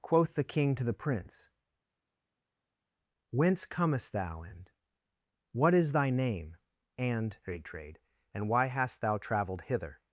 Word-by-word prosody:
Quoth 165 0 +3
the 145 - +1
King 140 0 +1
to 130 - -3
the 120 -3 -2
Prince, 130 - -5 1.8
"Whence 170 +8 +4
comest 155 -9 0
thou 85 -5 -5
and 90 0 -18 0.8
what 160 +9 +5
is 170 -5 +5
thy 140 -3 +3
name 105 -11 -2 0.4
and 115 -4 -2
trade 85 -4 -9
trade 80 -2 -12 0.3
and 105 +1 -4
why 125 +3 +4
hast 130 -1 -1
thou 105 -2 +1
travelled 100 -4 -2
hither?" - - -5
120 Hz, 135 wpm, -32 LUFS, 95-140 Hz, 1.8 s, what